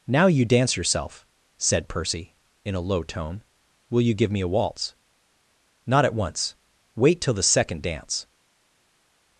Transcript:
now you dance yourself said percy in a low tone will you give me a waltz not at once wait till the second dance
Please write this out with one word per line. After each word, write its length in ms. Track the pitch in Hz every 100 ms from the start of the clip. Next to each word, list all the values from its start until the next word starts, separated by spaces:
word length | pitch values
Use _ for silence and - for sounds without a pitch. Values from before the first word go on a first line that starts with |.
| -
now 180 | 135
you 200 | 190 147
dance 300 | 113 123 127
yourself 520 | - 85 - 69 - _ _ _ _
said 300 | - 90 -
percy 460 | 87 82 85 - _ _ _
in 80 | 104
a 60 | 95
low 240 | 90 92
tone 400 | 80 - 78 98 _ _ _ _ _
will 120 | 117
you 120 | 120
give 160 | 104 107
me 100 | 104
a 60 | 90
waltz 480 | 101 95 - - _ _ _ _ _ _ _ _ _
not 200 | - 135
at 100 | 135
once 400 | 113 87 - - - _ _ _
wait 260 | - 135 170
till 140 | -
the 80 | 104
second 400 | - 131 113 82
dance 420 | 85 78 - - - _ _ _ _ _ _ _ _ _ _